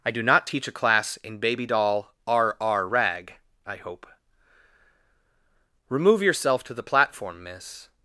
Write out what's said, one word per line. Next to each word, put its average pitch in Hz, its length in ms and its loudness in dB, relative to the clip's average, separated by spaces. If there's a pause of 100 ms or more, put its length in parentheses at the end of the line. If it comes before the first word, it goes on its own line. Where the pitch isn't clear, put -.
I 120 80 -2
do 113 120 -4
not 135 240 4
teach 139 220 -6
a 117 40 -10
class 110 460 0
in 110 220 -16
baby 117 260 -2
doll 104 480 0 (120)
r 113 340 2
r 104 280 0
rag, 92 480 -2 (300)
I 101 120 -10
hope! 90 300 -14 (1800)
Remove 185 340 4
yourself 143 420 2
to 123 100 -14
the 113 80 -8
platform, 98 600 0
Miss. 90 460 -16 (160)